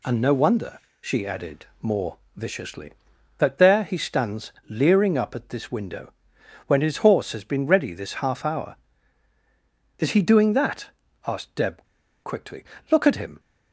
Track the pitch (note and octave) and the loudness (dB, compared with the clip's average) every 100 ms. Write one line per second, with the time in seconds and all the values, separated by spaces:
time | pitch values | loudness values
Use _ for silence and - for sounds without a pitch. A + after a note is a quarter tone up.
0 | - A#2+ B2+ C#3 D3+ A3+ B2 - _ _ | -2 0 2 2 2 2 -4 -14 _ _
1 | - A#2+ G2 F2+ E2+ C#2+ - _ A2+ G#2 | -6 -4 -4 -8 -10 -14 -20 _ -4 -2
2 | F2 - _ - A2 - - - D2 - | -4 -8 _ -12 -10 -10 -12 -14 -18 -20
3 | _ _ _ _ C#3 - F#3 G#3 G3+ E3+ | _ _ _ _ -2 6 6 6 0 -6
4 | - C#3+ A2 G#2+ - _ _ A2 D3 F#3+ | -4 -2 -2 -6 -12 _ _ 0 4 4
5 | G3+ D3 G#2+ B2 - A#2+ - A2+ G2 E2 | 2 0 -4 -8 -10 -12 -8 -8 -8 -12
6 | C#2+ _ _ _ - - - C#3+ D#3 D3 | -14 _ _ _ -20 -20 0 0 0 4
7 | G#3+ F3 - A2 - C#3 C#3 F#3+ C3 E2+ | 6 6 0 -10 -4 -4 2 2 2 -8
8 | G2 - C#3 B2 D3+ D#3 - - _ _ | -10 -4 -4 -4 -6 -6 -10 -16 _ _
9 | _ _ _ _ _ _ _ _ _ _ | _ _ _ _ _ _ _ _ _ _
10 | D3 G#3+ E3+ A3 G#3+ A3 D4 - - _ | 0 2 6 4 6 2 -2 -6 -16 _
11 | _ _ - G#2 - - G#2 - _ _ | _ _ -8 -8 -8 -4 -4 -4 _ _
12 | _ _ - - - - - - _ D#4 | _ _ -10 -10 -10 -16 -16 -20 _ 4
13 | D4+ G2 G2+ - _ _ _ | 4 0 -8 -12 _ _ _